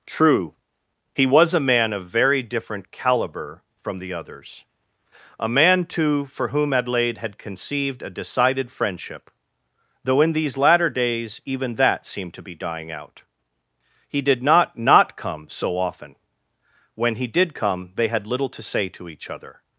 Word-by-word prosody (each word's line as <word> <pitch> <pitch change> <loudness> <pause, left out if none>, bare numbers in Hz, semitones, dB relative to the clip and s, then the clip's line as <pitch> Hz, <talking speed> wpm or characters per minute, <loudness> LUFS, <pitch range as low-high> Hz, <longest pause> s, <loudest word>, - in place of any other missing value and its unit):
True, 145 - +2 0.6
he 135 - +3
was 160 +6 +6
a 175 - +4
man 120 -6 +3
of 100 -3 -6
very 130 +9 +3
different 110 -5 -7
caliber 125 -2 -2 0.2
from 95 - -7
the 95 0 -8
others; 85 -2 -12 0.7
a 110 - -3
man, 175 +8 +5
too, 150 -4 -1
for 135 - -5
whom 145 0 0
Adelaide 120 -2 0
had 110 -3 -8
conceived 135 +6 -5
a - - -8
decided 130 0 0
friendship, 95 -8 -6 0.7
though 130 +3 +3
in 160 +1 +3
these 150 -4 -2
latter 170 +4 +5
days 120 -3 -3
even 130 -3 -4
that - - +2
seemed 90 -4 -8
to - - -14
be 90 -4 -13
dying 80 0 -7
out. 75 -2 -12 0.8
He 145 - -2
did 135 -2 +2
not 155 +1 +4
not 115 - +6
come 75 0 -8
so 90 - -3
often; 90 -1 -5 0.8
when 115 0 0
he 125 +2 -4
did 170 +5 +1
come 90 -4 -3
they 115 -1 +1
had 110 -2 -3
little 130 +2 -2
to - - -14
say 100 -2 -2
to 90 -1 -14
each 80 - -13
other. - - -12
120 Hz, 165 wpm, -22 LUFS, 100-140 Hz, 0.8 s, was